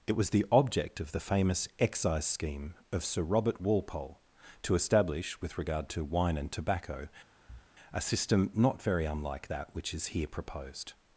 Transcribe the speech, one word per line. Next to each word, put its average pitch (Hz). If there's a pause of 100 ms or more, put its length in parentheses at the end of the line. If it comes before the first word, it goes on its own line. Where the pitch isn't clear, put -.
It 104
was 107
the 101
object 120
of 78
the 80
famous 95 (100)
excise 80
scheme 73 (180)
of 87
Sir -
Robert 107
Walpole, 85 (440)
to 101
establish, 87
with -
regard 78
to 85
wine 82
and 71
tobacco, 78 (840)
a 104
system -
not 117
very 85
unlike 73
that 73
which 87
is 80
here 78
proposed. - (240)